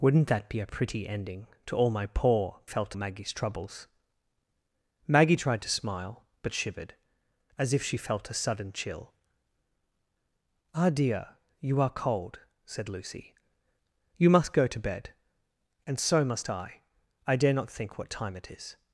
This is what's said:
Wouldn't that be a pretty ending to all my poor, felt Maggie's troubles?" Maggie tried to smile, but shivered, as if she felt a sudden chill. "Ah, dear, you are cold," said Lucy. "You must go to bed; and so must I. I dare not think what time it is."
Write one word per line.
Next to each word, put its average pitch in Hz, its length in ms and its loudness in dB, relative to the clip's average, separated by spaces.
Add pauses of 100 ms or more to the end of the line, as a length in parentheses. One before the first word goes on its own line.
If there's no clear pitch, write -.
Wouldn't 139 280 6
that 107 200 0
be 113 100 -4
a 101 60 -4
pretty 107 420 -4
ending 98 380 -8 (220)
to - 80 -6
all 123 160 4
my 104 160 -2
poor, 107 580 2
felt 104 320 -4
Maggie's 101 400 -8
troubles?" 98 520 -6 (1200)
Maggie 156 300 6
tried 120 240 -2
to - 180 -4
smile, 98 460 -6 (180)
but - 120 -4
shivered, - 400 -8 (640)
as 135 160 0
if 139 80 2
she - 160 -4
felt - 320 -4
a 110 40 -8
sudden 104 380 -4
chill. - 400 -8 (1600)
"Ah, 170 140 2
dear, 135 480 0 (240)
you 139 220 0
are 131 80 2
cold," 104 500 -4 (240)
said 107 240 -10
Lucy. - 460 -12 (840)
"You 170 140 8
must 175 240 6
go 135 120 6
to 117 140 -6
bed; 98 320 -6 (760)
and 139 140 -4
so 160 240 4
must 123 240 -4
I. 92 340 -8 (440)
I 131 100 4
dare 139 180 4
not 127 160 -2
think - 280 -10
what - 120 -10
time 95 280 -6
it - 120 -14
is." - 280 -16 (160)